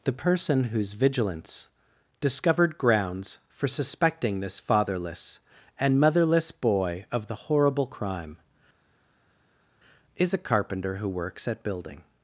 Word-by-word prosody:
The 135 - +1
person 145 -1 +1
whose 110 -4 -1
vigilance 110 - -1 0.5
discovered 160 +4 +3
grounds 100 -6 +1
for 140 - -3
suspecting 140 - +2
this 95 0 -3
fatherless 95 -5 -1 0.4
and 135 0 +3
motherless 165 +1 +4
boy 95 - -1
of 120 -3 -3
the 115 - -6
horrible 140 +3 +1
crime, 90 -8 -7 1.8
is 180 +1 +2
a - - +3
carpenter 95 - -2
who 100 0 -4
works 90 +3 -5
at 115 - -4
building. 95 -4 -7
115 Hz, 120 wpm, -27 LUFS, 95-145 Hz, 1.8 s, motherless